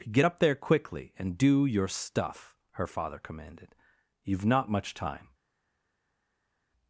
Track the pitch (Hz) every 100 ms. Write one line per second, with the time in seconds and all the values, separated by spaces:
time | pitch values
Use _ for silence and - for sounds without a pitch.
0 | 113 110 165 - 160 135 - 156 - 82
1 | - - 95 87 139 139 139 101 95 -
2 | - - 85 - - _ _ - 90 -
3 | 80 73 - 78 76 73 - _ _ _
4 | _ _ - 92 104 131 107 104 - -
5 | 85 71 92 _ _ _ _ _ _ _
6 | _ _ _ _ _ _ _ _